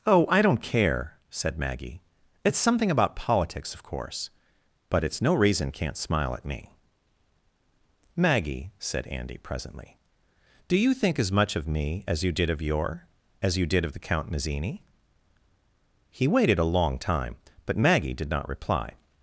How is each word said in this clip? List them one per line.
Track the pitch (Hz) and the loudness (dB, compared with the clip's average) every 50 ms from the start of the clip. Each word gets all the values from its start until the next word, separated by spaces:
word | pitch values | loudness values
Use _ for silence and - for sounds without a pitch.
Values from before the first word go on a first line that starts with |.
| _ | _
"Oh, | 220 202 175 160 - | 6 6 6 6 6
I | 180 196 | 4 4
don't | 214 202 139 - - | 4 4 4 2 0
care," | - - 117 104 82 65 60 58 - - _ _ _ | -2 2 2 4 4 2 0 -4 -8 -14 _ _ _
said | - - - 80 69 78 | -12 -6 -4 -4 -4 -2
Maggie. | 69 67 65 64 67 62 73 90 _ _ _ _ _ _ _ _ _ | -4 -4 -4 -6 -10 -12 -14 -16 _ _ _ _ _ _ _ _ _
"It's | 175 - | -2 0
something | - - 233 240 226 220 147 | 2 0 2 2 2 0 2
about | 151 120 104 90 - | 4 4 2 2 0
politics, | - - - 117 98 85 - - 76 - - - | -6 -2 0 2 2 2 -2 -6 -10 -10 -10 -14
of | - - | -16 -12
course. | - - 67 58 - - - - - _ _ _ _ _ _ _ _ _ _ _ _ | -10 -8 -8 -8 -8 -10 -12 -12 -12 _ _ _ _ _ _ _ _ _ _ _ _
But | - 82 78 | 0 0 0
it's | 76 - - | 0 -2 0
no | 110 139 180 | 0 2 4
reason | 139 104 104 98 - 71 69 | 6 4 4 4 2 -2 -4
can't | 67 - 82 73 65 | -4 -4 -6 -6 -6
smile | - - - 82 76 71 64 62 | -8 -4 -2 0 0 0 -2 -4
at | - - | -6 -6
me." | 71 69 - - - _ _ _ _ _ _ _ _ _ _ _ _ _ _ _ _ _ _ _ _ _ _ _ _ _ _ _ _ _ | -8 -8 -8 -10 -20 _ _ _ _ _ _ _ _ _ _ _ _ _ _ _ _ _ _ _ _ _ _ _ _ _ _ _ _ _
"Maggie," | 165 180 170 143 113 80 73 67 64 73 95 _ _ | 0 2 4 2 2 0 -2 -6 -6 -8 -12 _ _
said | - - - 65 - | -10 -6 -4 -4 -6
Andy, | - 65 64 62 62 62 | -6 -8 -8 -8 -8 -10
presently, | - - - 69 67 - - - 69 - - _ _ _ _ _ _ _ _ _ _ _ _ _ _ _ | -14 -8 -8 -8 -8 -8 -10 -14 -16 -18 -18 _ _ _ _ _ _ _ _ _ _ _ _ _ _ _
"do | _ 175 | _ 0
you | 196 220 262 262 | 2 2 2 2
think | - - 185 151 - | 2 0 0 2 0
as | 113 92 | 0 2
much | 95 101 104 - - | 2 2 2 2 0
of | 85 76 | -6 -4
me | 80 78 78 73 73 80 101 - | -2 -2 -2 -2 -2 -4 -6 -4
as | - 87 78 | -4 -4 0
you | 85 90 | 0 0
did | 78 - 87 82 | 0 2 0 0
of | 82 76 | 0 -2
your, | 78 76 76 76 80 - - 175 - _ _ _ _ _ _ _ | -2 -2 0 0 -2 -4 -6 -10 -14 _ _ _ _ _ _ _
as | - 98 85 | -2 0 0
you | 95 90 | 0 0
did | 78 92 90 82 | 2 2 0 0
of | 76 | 0
the | 73 - | -6 -10
Count | - - 87 80 73 - | -4 -2 -2 -2 -2 -4
Mazzini?" | 85 73 76 76 71 71 78 107 165 - _ _ _ _ _ _ _ _ _ _ _ _ _ _ _ _ _ _ _ _ _ _ _ _ _ _ | -4 -4 -4 -4 -4 -4 -4 -4 -6 -8 _ _ _ _ _ _ _ _ _ _ _ _ _ _ _ _ _ _ _ _ _ _ _ _ _ _
He | _ - 127 143 | _ 0 2 2
waited | 208 262 233 147 101 85 | 4 4 6 4 4 4
a | 82 82 87 | 4 2 2
long | 90 85 73 65 | 2 2 0 -2
time, | 65 - - 87 69 64 57 - - _ - _ - _ | -4 -2 -2 0 0 -2 -6 -10 -14 _ -20 _ -14 _
but | - - | -4 0
Maggie | 92 120 160 180 131 78 65 64 | 2 4 4 4 2 0 -2 -4
did | - 76 73 | -6 -4 -2
not | 78 71 - | -2 -4 -2
reply. | - 71 - - - 98 69 55 55 - _ _ _ _ _ | -4 -8 -8 -2 -2 -2 -2 -2 -6 -12 _ _ _ _ _